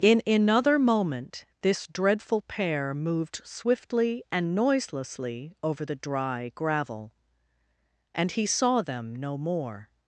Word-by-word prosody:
In 225 +3 +8
another 220 +7 +5
moment 200 - +1 0.2
this 195 0 +2
dreadful 200 +6 +1
pair 150 -10 -2
moved 165 +2 -3
swiftly 235 0 0
and 175 -1 0
noiselessly 145 - -1
over 155 -1 -2
the 150 -1 -5
dry 130 -4 -4
gravel, 145 -9 -3 1.0
and 170 +2 +1
he 220 -2 0
saw 245 +3 +4
them 120 - -7
no 140 +3 -6
more. 140 - -5
165 Hz, 120 wpm, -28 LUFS, 135-215 Hz, 1.0 s, In